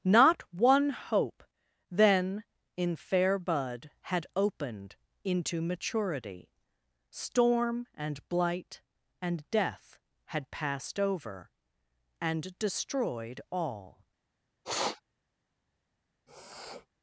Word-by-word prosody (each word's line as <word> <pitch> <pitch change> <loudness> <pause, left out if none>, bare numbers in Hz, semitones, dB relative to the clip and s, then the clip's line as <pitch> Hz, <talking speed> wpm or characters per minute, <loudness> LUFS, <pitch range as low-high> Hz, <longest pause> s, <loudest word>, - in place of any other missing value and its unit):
Not 240 - +8
one 265 +10 +6
hope, 280 - -1 0.5
then 195 +1 +5 0.3
in 175 -1 0
fair 185 +3 +2
bud, 145 -7 -3
had 180 -3 -2
opened 140 - -2 0.3
into 175 -2 0
maturity; 165 - -3 0.6
storm 240 0 +2
and 150 -1 -6
blight 175 0 -1 0.4
and 175 -4 -3
death 215 -4 -1 0.3
had 150 -4 -5
passed 140 +2 -4
over, 150 - -2 0.7
and 165 +3 -3
destroyed 185 - -2
all. 130 - -5
180 Hz, 80 wpm, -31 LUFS, 145-200 Hz, 0.7 s, Not